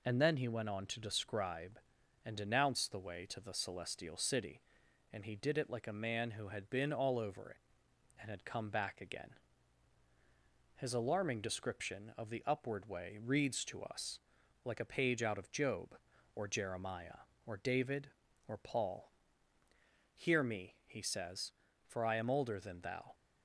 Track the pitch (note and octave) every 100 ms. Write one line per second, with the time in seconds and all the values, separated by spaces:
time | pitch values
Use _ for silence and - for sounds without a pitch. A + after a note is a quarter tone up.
0 | B2+ A#2+ D#3 D3+ B2 A2+ A2 G2 F#2+ -
1 | A2 - - A2 F#2 E2 F2+ A#2 _ _
2 | _ _ A#2 G#2+ G2+ A#2+ C#3+ A#2+ - G2+
3 | F#2 F2 F2+ - F#2+ - - F2+ E2+ -
4 | E2+ F2 - C3 F#2 - _ - _ _
5 | _ A2 A2+ G#2 C#3 D3+ - A#2+ - G#2
6 | A2+ A#2 A#2+ A2 G2+ G2+ G2 B2+ C#3+ C3
7 | C3+ B2 G#2+ F#2+ G2 - _ _ _ _
8 | _ - G#2+ G2 - A#2 G#2+ G#2+ G2 -
9 | F#2+ - - - _ _ _ _ _ _
10 | _ _ _ _ _ _ _ - C3 A#2+
11 | A#2 F3+ F3 A2+ G#2+ - B2 - - G2
12 | G#2+ - A2+ A#2 - D3+ B2 G#2 A2 F2
13 | F2+ G#2 A#2 C#3+ C#3 - - G#2 - -
14 | - - _ _ _ _ B2 A2 A2 -
15 | C3 A#2 A2+ G2+ F#2 - C#3 F#2 - -
16 | _ - _ - G2+ G#2 G2 F#2 F#2+ F2+
17 | E2+ - - _ - G#2 - C3 B2 C#3
18 | C#3 _ _ _ - - - A#2+ G2+ G#2
19 | - _ _ _ _ _ _ _ _ _
20 | _ - - D#3+ B2+ G#2 F2+ - _ A2
21 | - G#2 F2 F#2+ - _ _ _ _ A#2+
22 | A2+ A2 A#2 C#3 B2 G2+ G2 F2 F2+ F2+
23 | - - _ _